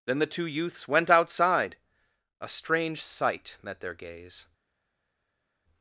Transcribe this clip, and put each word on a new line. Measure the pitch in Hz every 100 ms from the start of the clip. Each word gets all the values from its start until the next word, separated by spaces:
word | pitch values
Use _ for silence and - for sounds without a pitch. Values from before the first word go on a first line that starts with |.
| -
Then | 135
the | 156
two | - 170
youths | 147 170 - -
went | 151 170
outside. | 170 165 - 180 170 101 - _ _ _ _ _ _
A | 110
strange | - - 160 165 156
sight | - - 131 92 - -
met | 104 95
their | 92
gaze. | 82 85 85 90 - - _ _ _ _ _ _ _ _ _ _ _ _ _